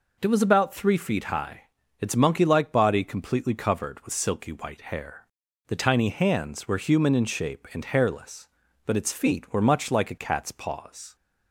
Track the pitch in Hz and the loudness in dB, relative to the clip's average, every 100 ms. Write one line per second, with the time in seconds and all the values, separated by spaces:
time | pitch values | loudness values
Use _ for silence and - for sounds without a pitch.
0 | _ _ 202 226 202 196 185 - 196 190 | _ _ 0 2 6 4 4 0 2 2
1 | - 101 - 78 73 - _ _ _ _ | 0 -4 -2 -6 -6 -14 _ _ _ _
2 | 104 120 147 165 170 156 147 120 107 101 | -2 2 2 4 4 4 4 4 4 4
3 | 95 101 - 127 131 110 - 92 73 69 | -2 -8 -4 -2 -2 -2 -2 -2 -4 -12
4 | - - - 85 - 76 73 73 - 80 | -10 -6 -4 -4 -8 -12 -12 -14 -10 -10
5 | 71 - _ _ _ _ _ 104 131 127 | -10 -18 _ _ _ _ _ -2 2 2
6 | 110 - 190 135 73 73 - 95 - 156 | 2 0 0 0 -4 -10 -6 -4 0 2
7 | 151 131 110 - 78 67 - 120 - 135 | 4 2 0 -2 -6 -6 -12 -12 -2 0
8 | 117 71 - - - _ _ _ - 107 | 0 -2 -14 -20 -20 _ _ _ -4 -2
9 | - - - - - 104 110 147 - 117 | -4 -2 -2 -2 -2 0 2 2 2 0
10 | 98 90 - 82 - - - - - - | 0 -6 -4 -4 -4 -10 -10 -10 -12 -20
11 | - _ _ _ _ | -20 _ _ _ _